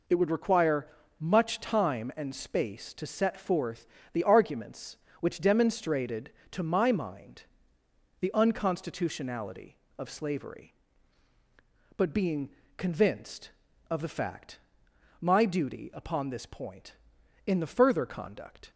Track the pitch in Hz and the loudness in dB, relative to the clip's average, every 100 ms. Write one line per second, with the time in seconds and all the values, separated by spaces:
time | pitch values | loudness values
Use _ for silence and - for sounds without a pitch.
0 | _ 175 165 160 - 180 165 147 139 - | _ 2 2 0 2 4 4 2 -4 -20
1 | _ _ 160 214 226 - - 220 175 123 | _ _ 2 4 4 -6 -2 2 2 0
2 | 117 - 139 - - 185 117 98 - - | -6 -6 -8 -8 -4 -2 -2 -6 -14 -12
3 | 151 - 190 - - 175 120 117 - - | -12 -2 -2 -2 -2 0 0 -8 -18 -20
4 | - 165 185 220 185 127 104 - - - | -4 0 6 6 6 -4 -8 -14 -16 -18
5 | _ - 151 - 185 220 233 220 160 143 | _ -2 -2 2 4 6 4 0 -2 -2
6 | 120 110 135 _ - - 165 180 240 202 | -2 -6 -8 _ -10 -6 0 2 2 0
7 | 104 95 - - - _ _ _ _ _ | -4 -12 -20 -20 -20 _ _ _ _ _
8 | _ _ 185 214 226 220 196 175 - - | _ _ 0 4 4 4 0 -2 -6 -4
9 | 170 - 131 120 101 101 98 _ _ - | -4 -2 -6 -4 -6 -8 -16 _ _ -12
10 | 131 - 151 143 - - - _ _ _ | -12 -6 -4 -4 -6 -14 -18 _ _ _
11 | _ _ _ _ _ _ _ _ _ - | _ _ _ _ _ _ _ _ _ -2
12 | 165 202 180 151 135 _ _ - 185 156 | 0 2 0 0 -4 _ _ -6 -4 4
13 | 202 107 - - - _ _ _ _ 160 | 2 2 -10 -16 -18 _ _ _ _ -4
14 | 156 - 104 90 - - _ _ _ _ | -4 -4 -6 -6 -18 -20 _ _ _ _
15 | _ _ 170 190 226 175 135 110 123 - | _ _ 2 4 4 0 -2 -6 -12 -14
16 | - 165 139 123 - - 117 92 - - | -4 -4 -4 -8 -10 -12 -12 -12 -20 -20
17 | _ _ _ _ - 185 160 - 262 170 | _ _ _ _ -2 0 0 4 4 4
18 | 123 - 92 101 - - - | -2 -8 -10 -14 -18 -18 -20